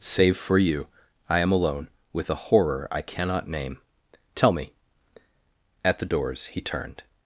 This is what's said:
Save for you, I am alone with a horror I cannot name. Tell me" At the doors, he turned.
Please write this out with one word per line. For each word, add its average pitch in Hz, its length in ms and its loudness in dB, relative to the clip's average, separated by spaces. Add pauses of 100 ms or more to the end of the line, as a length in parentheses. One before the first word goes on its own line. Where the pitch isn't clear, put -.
Save 92 320 6
for - 220 0
you, 80 300 0 (420)
I 85 100 2
am 87 120 2
alone 76 360 0 (240)
with 82 200 -6
a - 180 -6
horror 76 420 2
I 73 120 -6
cannot 90 440 -4
name. 69 300 -8 (560)
Tell 120 180 4
me" 82 220 -6 (1120)
At - 140 2
the 95 80 -4
doors, 67 400 -4
he - 120 -8
turned. 65 440 -8 (220)